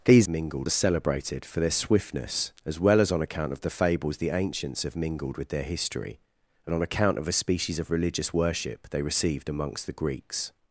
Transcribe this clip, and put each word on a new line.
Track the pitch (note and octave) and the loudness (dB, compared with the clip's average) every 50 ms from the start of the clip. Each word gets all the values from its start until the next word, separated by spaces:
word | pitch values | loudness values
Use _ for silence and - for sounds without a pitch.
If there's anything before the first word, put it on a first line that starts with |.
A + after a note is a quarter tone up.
| _ | _
These | - B2+ A#2+ G#2+ | 10 10 10 10
mingled | F2+ E2 D#2+ D#2+ D#2 C#2+ C2+ C2+ | 6 0 -2 -2 -4 -4 -4 -2
are | - - - | -2 0 2
celebrated | - F#2+ F2 D#2+ - - C#2+ D2 - - C#2 C2+ - | 2 2 2 2 2 0 0 0 -4 -6 -8 -8 -10
for | - - E2 | -8 -2 0
their | E2 E2 | 0 0
swiftness, | - - - - G#2+ G2 - - - C#2 A#1+ - - - - - _ - _ | 0 -2 2 4 4 4 4 0 -8 -8 -6 -6 -6 -6 -6 -6 _ -12 _
as | D2+ D#2 E2 | -10 -4 2
well | F2+ G2+ G#2+ G#2+ | 4 6 6 6
as | G#2 F2+ | 4 4
on | F#2 D#2+ | 2 -2
account | D#2 - - E2 D#2 C2+ | -2 -4 -4 -4 -4 -4
of | C#2+ - | -4 -4
the | - E2+ | -6 -6
fables | - - F2+ F2 F2 E2 - D2+ D2+ | 0 2 2 2 2 2 0 -4 -2
the | - E2+ D#2 | -2 -2 -2
ancients | D#2+ F#2 F#2+ F#2 - - - C#2 B1+ - | 0 0 -2 -2 -4 -6 -8 -6 -6 -6
have | - D2 - | -6 -6 -4
mingled | E2 D#2+ D#2+ D#2+ D2+ C#2 C2+ C2 | -4 -4 -4 -4 -4 -6 -6 -6
with | - C#2 _ | -8 -8 _
their | D2+ D2 | -4 -6
history, | C#2 C2 F2 D#2 - - - B1 G#1+ G1+ A1 _ _ _ _ _ _ _ _ _ _ | -4 -4 -6 -6 -6 -6 -6 -6 -8 -8 -12 _ _ _ _ _ _ _ _ _ _
and | E2 E2+ | -4 -2
on | E2 | -2
account | E2+ - - F#2+ G#2 G2 F2 - | -2 -2 0 2 2 2 2 0
of | D2+ | -4
a | E2 F2 | -2 -4
species | - - - F2+ F2+ - - E2+ | -2 0 0 -2 -2 -2 -4 -4
of | D#2+ D#2+ - | -4 -2 -2
religious | E2+ E2 E2+ F2 E2 - D#2 - - | 0 0 0 0 -2 -4 -6 -2 0
worship | E2+ E2 E2+ E2 - - - A#1 - - - | 0 0 0 -2 -2 -6 -8 -10 -10 -12 -8
they | - C#2+ D2 | -6 -4 -4
received | D2 - - - F2 D2+ C2+ - | -2 -2 0 0 0 -2 -2 -6
amongst | - D2 D2 D2+ C#2+ - - - | -6 -4 -4 -4 -6 -6 -8 -10
the | - | -10
Greeks. | D2 - D#2+ D2 C2+ B1 _ _ - - - - _ _ _ _ | -6 -4 -4 -4 -4 -6 _ _ -10 -10 -10 -10 _ _ _ _